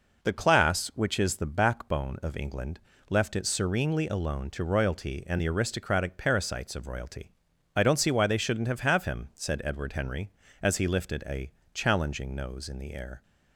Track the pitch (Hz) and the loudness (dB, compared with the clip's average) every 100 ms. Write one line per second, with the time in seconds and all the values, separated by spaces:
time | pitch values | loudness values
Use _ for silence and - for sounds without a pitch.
0 | _ _ - 98 160 151 80 87 - - | _ _ -2 2 6 8 8 4 -4 -2
1 | 107 - 95 - 80 78 110 117 - 76 | 0 2 0 0 -4 2 2 2 -2 -2
2 | 67 64 82 69 69 67 65 87 _ _ | -2 -4 -6 -4 -6 -6 -8 -8 _ _
3 | _ 101 107 98 - - 90 104 147 156 | _ 0 2 -2 -2 0 0 2 0 0
4 | 156 95 80 71 67 - 85 101 107 80 | 0 -2 -2 -2 -6 -4 0 2 2 0
5 | - 67 - 87 82 85 117 - - 95 | -6 -6 -2 0 2 0 -2 -4 0 0
6 | 90 - - 113 - 62 64 69 65 62 | 0 -2 0 0 0 -6 -8 -10 -8 -8
7 | 60 - - _ _ _ _ - 107 151 | -8 -12 -16 _ _ _ _ 2 4 4
8 | 160 120 104 110 - 113 117 123 131 175 | 2 4 4 4 0 0 -2 0 2 2
9 | - 60 65 - - 71 65 71 69 78 | 0 -6 -8 -10 -4 -2 -2 -4 -4 -4
10 | 65 67 101 _ _ _ 101 - 90 92 | -4 -4 -6 _ _ _ 0 2 2 2
11 | - 73 - 67 65 _ _ - 123 98 | 0 -6 -4 -6 -6 _ _ -2 2 2
12 | 76 71 65 67 65 64 67 65 67 71 | 2 -4 -6 -6 -6 -8 -10 -10 -8 -10
13 | 62 64 _ _ _ | -10 -12 _ _ _